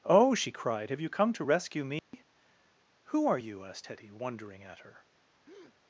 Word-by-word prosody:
"Oh!" 220 +10 +8
she 165 - 0
cried, 105 -2 -4
"have 135 - -4
you 160 0 -4
come 205 +6 +3
to 165 - -6
rescue 155 0 +1
me?" 160 - -9 0.8
"Who 305 -1 +1
are - - +3
you?" 110 -6 -10
asked 95 -1 -13
Teddy, 110 -3 -15
wondering 105 -4 -10
at 90 -3 -17
her. - - -23
135 Hz, 175 wpm, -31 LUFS, -, 0.8 s, Oh